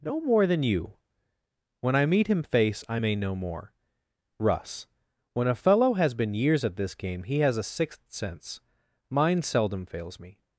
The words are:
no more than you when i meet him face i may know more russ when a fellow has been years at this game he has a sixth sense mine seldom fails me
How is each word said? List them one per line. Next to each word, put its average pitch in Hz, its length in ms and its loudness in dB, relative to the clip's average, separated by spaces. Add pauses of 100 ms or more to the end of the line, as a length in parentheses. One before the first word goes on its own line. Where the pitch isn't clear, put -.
no 247 160 -4
more 233 280 4
than 170 160 2
you 104 340 0 (800)
when 127 160 0
i 143 120 4
meet 196 180 4
him 196 160 2
face 110 480 0
i 113 80 -2
may 107 220 0
know 98 180 -2
more 90 380 -8 (640)
russ - 480 -2 (460)
when 123 140 0
a 123 80 0
fellow 226 400 4
has 165 180 2
been 113 200 -2
years 131 300 2
at 95 140 -4
this 98 180 -4
game 90 280 -6
he 135 160 -4
has 135 180 0
a 107 60 -4
sixth - 440 -6
sense - 540 -10 (480)
mine 165 320 2
seldom 101 440 -2
fails 85 320 -12
me 90 220 -20 (180)